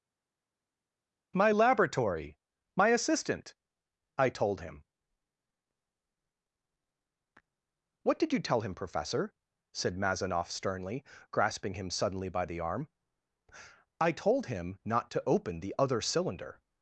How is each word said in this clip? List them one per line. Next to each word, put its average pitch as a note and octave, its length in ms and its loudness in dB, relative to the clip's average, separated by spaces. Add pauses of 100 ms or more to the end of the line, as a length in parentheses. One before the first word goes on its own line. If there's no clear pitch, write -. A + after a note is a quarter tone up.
(1400)
My G#3 140 6
laboratory! D#3 880 4 (400)
My G3+ 140 6
assistant A#3 640 0 (640)
I C3+ 100 4
told G2+ 320 0
him" D2+ 240 -14 (3250)
"What C#4+ 160 2
did D#4+ 160 2
you A3 60 2
tell B2+ 200 0
him, G#2 140 -6
Professor?" A#2 580 -4 (400)
said F#2+ 240 -2
Mazanoff F#2 540 0
sternly, F#2+ 540 -6 (260)
grasping G#2+ 420 -2
him F#2+ 160 -8
suddenly F#2+ 400 -2
by F2+ 160 -2
the E2+ 160 -6
arm. F#2 300 -4 (1080)
"I E3+ 140 2
told F#3+ 360 0
him F#2 360 -6
not A2+ 280 -2
to D3 120 -2
open A#2+ 360 0
the F#2+ 180 -8
other C3 240 2
cylinder." C#3+ 580 -4 (200)